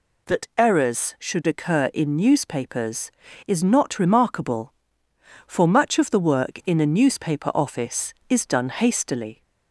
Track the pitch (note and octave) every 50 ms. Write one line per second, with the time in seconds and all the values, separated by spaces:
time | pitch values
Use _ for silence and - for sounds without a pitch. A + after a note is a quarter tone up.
0 | _ _ _ _ _ - F#3 - - _ _ - A#3 A#3 G3+ D3 C3+ A#2+ A#2+ -
1 | - - - _ - - - F3 - E3+ D3+ - - - E3+ D3+ C3+ - - -
2 | D#3 D3 D3 D#3 F#3+ B3 C#4+ C#4 - - - C#3 C3 _ - B2+ A2+ A2 A2+ -
3 | - - _ _ _ - - - - - G3+ D#3+ F3+ F#3 A3+ C#4+ - - - -
4 | F#3+ F3 G#3+ A#3+ B3 - - - D#3 - A#2+ A2+ A2+ _ _ _ _ _ _ _
5 | _ _ _ _ _ - - - _ _ - - F3 D#3+ F#3+ C#4 - - - -
6 | D4+ - - G3+ E3+ D#3+ C#3 C3 C3 - _ - _ - E3+ D#3+ D3+ D3 D3+ G3
7 | C4 C#4 - - - E3+ D3+ - - - - - D3 - - - A#2 A#2 - -
8 | - - - _ _ _ C4 A#3 - - C#3+ B2+ B2 C3 - - A3+ A#3+ A#3 -
9 | - - C#3+ A#2+ A2+ G#2+ A2+ _ _ _ _ _ _ _